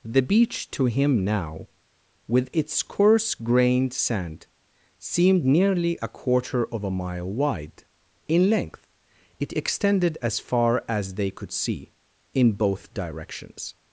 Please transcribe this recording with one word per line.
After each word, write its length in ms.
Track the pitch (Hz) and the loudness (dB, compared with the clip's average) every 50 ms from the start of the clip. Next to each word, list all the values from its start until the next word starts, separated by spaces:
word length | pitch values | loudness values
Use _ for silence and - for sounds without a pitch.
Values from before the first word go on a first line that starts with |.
| - | -10
The 180 | 113 117 135 | 2 2 2
beach 500 | 131 135 196 220 233 233 - - - _ | 2 4 4 4 4 2 0 -10 -10 _
to 140 | - - 135 | -2 0 0
him 380 | 123 104 131 139 147 139 104 92 | 0 2 2 2 2 2 2 2
now, 440 | 101 107 101 85 78 78 85 - _ _ _ _ _ _ _ _ _ _ _ _ | 2 0 0 -2 -4 -6 -10 -12 _ _ _ _ _ _ _ _ _ _ _ _
with 220 | - 117 127 127 - - | 0 0 0 0 0 -2
its 280 | 165 147 - - - | -4 -2 -2 -4 -6
coarse 540 | - - - - 202 208 220 220 - - - | -6 -6 0 4 4 6 6 4 2 -4 -6
grained 580 | - 117 113 120 127 123 123 127 127 131 127 - | -6 0 2 2 4 4 4 2 2 0 0 -2
sand, 540 | - - - 117 98 90 82 78 80 - _ _ _ _ _ _ _ _ _ _ | -4 -4 -2 -2 -2 -2 -4 -8 -12 -16 _ _ _ _ _ _ _ _ _ _
seemed 480 | _ - - - - 175 185 190 180 135 | _ -12 -4 0 2 4 4 4 4 4
nearly 540 | 131 139 170 190 196 190 175 170 170 170 - | 4 4 4 4 2 0 0 0 -2 -2 -4
a 60 | 113 | -6
quarter 580 | 110 - - - 123 123 127 123 - - 123 117 - - | -10 -10 -6 0 2 2 2 0 0 -2 -2 -2 -2 -4
of 100 | 104 101 | -4 -4
a 80 | 98 | -2
mile 400 | 95 92 90 90 90 87 87 92 | -2 -2 -4 -4 -4 -4 -6 -6
wide; 520 | 101 123 143 147 113 82 78 76 _ - _ _ _ _ _ _ _ _ _ | -4 -2 -2 -2 -2 -4 -8 -12 _ -20 _ _ _ _ _ _ _ _ _
in 220 | - 160 175 180 196 | 0 2 2 4 4
length 380 | 220 190 104 78 - _ _ _ _ _ _ _ _ _ _ _ _ _ | 2 0 -2 -6 -10 _ _ _ _ _ _ _ _ _ _ _ _ _
it 140 | 143 - - | -6 -4 -4
extended 640 | 160 - - - - - 202 202 190 180 170 156 - | -6 -4 -4 -4 -2 0 2 2 2 2 0 -2 -2
as 180 | - 120 - - | -4 -4 -4 -4
far 440 | - - - 120 117 117 117 123 - | -6 -2 0 2 2 2 2 0 -2
as 280 | - 113 107 98 95 92 | -2 -4 -4 -4 -4 -4
they 160 | 104 101 98 | -2 -2 -2
could 200 | - - 98 90 | -2 -6 -12 -8
see 400 | - - - - 104 71 - _ _ _ _ _ _ _ _ _ _ | -8 -6 -4 -4 -4 -6 -8 _ _ _ _ _ _ _ _ _ _
in 200 | 135 127 117 101 | 4 4 4 4
both 400 | 98 110 98 95 - - - _ | 2 0 0 0 -2 -8 -10 _
directions. 840 | 104 90 82 73 78 78 - - - - - - - - - - _ _ _ | -8 -8 -6 -8 -10 -12 -12 -12 -14 -14 -16 -16 -16 -16 -16 -16 _ _ _